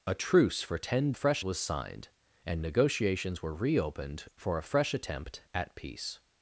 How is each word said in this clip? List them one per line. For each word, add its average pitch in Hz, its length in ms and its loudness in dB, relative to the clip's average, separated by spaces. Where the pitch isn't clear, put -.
A 92 80 0
truce - 480 4
for 85 160 -2
ten 139 340 2
fresh 143 320 0
was 92 160 -2
signed, 53 480 -4
and 85 160 -2
negotiations 92 800 2
were 80 140 -4
reopened 80 720 0
for 85 240 -2
a 78 40 -2
fresh - 320 0
attempt - 480 -6
at - 220 -4
peace. - 420 -10